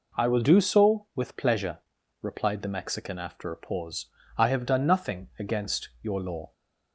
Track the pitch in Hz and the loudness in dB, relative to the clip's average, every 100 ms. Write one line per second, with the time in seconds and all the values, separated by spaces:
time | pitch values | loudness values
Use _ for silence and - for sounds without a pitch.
0 | _ - 120 123 120 196 - 208 208 220 | _ -2 2 2 6 6 6 4 6 4
1 | _ - 131 - 127 110 92 85 _ _ | _ -6 -6 -2 0 0 -2 -8 _ _
2 | _ _ 104 - 104 101 101 98 - - | _ _ -10 -4 -4 -2 -4 -6 -6 -8
3 | - 90 87 - 87 82 - 95 82 - | -8 -8 -8 -8 -8 -8 -6 -6 -6 -10
4 | - _ - - 117 131 127 131 143 185 | -14 _ -12 0 2 2 0 0 2 2
5 | - 92 95 - 101 107 104 - - _ | 0 -8 -10 -10 -4 -4 -4 -8 -10 _
6 | 107 98 92 82 80 _ _ _ _ | -4 -4 -4 -8 -10 _ _ _ _